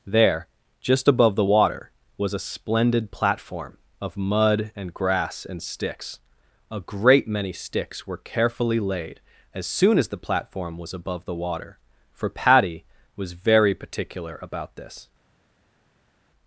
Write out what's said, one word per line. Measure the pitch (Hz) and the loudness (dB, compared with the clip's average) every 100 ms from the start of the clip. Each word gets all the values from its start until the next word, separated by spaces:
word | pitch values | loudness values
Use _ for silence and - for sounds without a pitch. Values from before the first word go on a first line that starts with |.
There, | - 110 107 80 - _ _ _ | 2 4 4 2 -8 _ _ _
just | - 131 - | 0 4 4
above | 123 117 | 4 4
the | 101 | 4
water, | 98 104 98 - - _ _ - | 2 4 4 0 -14 _ _ -4
was | 101 | -4
a | 98 | -4
splendid | - - - 113 120 117 110 | -8 -10 -2 2 2 0 -4
platform | - 101 101 - 87 73 _ _ _ | -2 -2 -2 -6 -12 -12 _ _ _
of | 98 98 | -8 -4
mud | 98 107 107 107 104 - | -2 2 2 2 -2 -8
and | 92 | -12
grass | - 95 95 82 - - | -4 0 0 -2 -8 -10
and | 90 | -10
sticks. | - - 98 - - - _ _ _ _ _ | -10 -6 -6 -6 -14 -16 _ _ _ _ _
A | 107 | -12
great | 87 98 117 139 - | -8 2 6 6 4
many | 104 98 | -4 -4
sticks | 87 - 107 85 - - | -8 -6 -6 -6 -10 -10
were | 90 | -12
carefully | - 117 117 - 120 113 | -6 0 0 0 0 0
laid | 98 92 80 - _ _ _ | -2 -4 -8 -14 _ _ _
as | 95 - | -10 -6
soon | - 202 208 | 2 4 4
as | 113 | 0
the | 92 | -6
platform | - 92 - 95 87 85 | -4 -4 -4 -8 -8 -8
was | 85 | -10
above | 92 90 87 | -8 -6 -6
the | 90 | -6
water, | 85 87 82 85 - _ _ _ | -6 -4 -6 -8 -20 _ _ _
for | - 101 | -6 -6
Paddy | - 127 131 95 82 _ _ _ - | 0 6 6 4 -6 _ _ _ -10
was | 95 | -10
very | 87 104 110 104 | -2 4 6 6
particular | 92 - - 95 92 82 80 | 2 -6 -8 -8 -8 -10 -12
about | 90 87 76 - | -10 -8 -8 -12
this. | - - - _ _ _ _ _ _ _ _ _ _ _ _ _ | -16 -18 -20 _ _ _ _ _ _ _ _ _ _ _ _ _